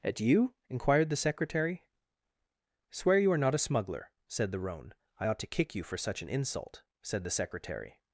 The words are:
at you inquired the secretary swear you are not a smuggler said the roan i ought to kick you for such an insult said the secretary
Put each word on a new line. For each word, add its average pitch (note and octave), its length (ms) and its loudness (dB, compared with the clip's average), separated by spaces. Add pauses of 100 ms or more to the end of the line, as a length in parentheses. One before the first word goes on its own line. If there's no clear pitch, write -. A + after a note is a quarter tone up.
at - 160 -2
you F3 360 4 (140)
inquired C#3+ 400 4
the D3+ 60 0
secretary D#3+ 680 -2 (1040)
swear F#3+ 300 4
you G3 120 6
are E3+ 60 4
not C3+ 180 4
a D3 40 0
smuggler G2 520 -2 (160)
said G#2 240 -2
the F#2+ 80 -4
roan F2+ 340 -8 (260)
i - 80 -2
ought G#2+ 140 0
to - 80 -8
kick - 280 -2
you F#2 80 -4
for - 140 -6
such - 240 -4
an E2 80 -12
insult - 540 -4 (180)
said G2 220 -4
the F2 60 -4
secretary D2 720 -6 (140)